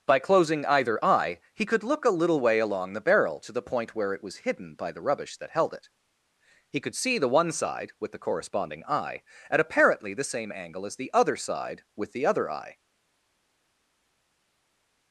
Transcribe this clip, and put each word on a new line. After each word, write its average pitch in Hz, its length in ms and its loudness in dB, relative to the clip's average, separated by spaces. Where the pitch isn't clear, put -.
By 135 120 6
closing 160 460 4
either 123 400 2
eye 90 360 2
he 220 120 -2
could 214 180 0
look 214 220 -2
a 240 40 6
little 170 300 2
way 113 180 4
along 98 360 0
the 107 80 -6
barrel 123 400 2
to - 100 -16
the 120 100 -4
point 117 320 -4
where 98 200 -2
it 95 100 -8
was 95 140 -10
hidden - 360 -6
by 85 180 -6
the 82 100 -12
rubbish - 360 -4
that - 140 -12
held 156 240 0
it. - 140 -20
He 147 80 -2
could 120 160 -6
see 254 240 0
the 139 80 2
one 160 240 4
side, 104 480 -4
with 104 120 -6
the - 80 -14
corresponding 80 680 -4
eye, 98 360 -4
at 147 80 4
apparently 160 560 4
the 131 80 -4
same 113 280 -6
angle 92 360 -10
as 101 80 -10
the 131 180 -8
other 196 220 4
side - 480 -6
with 104 180 -6
the 127 120 -2
other 147 240 2
eye. - 280 -8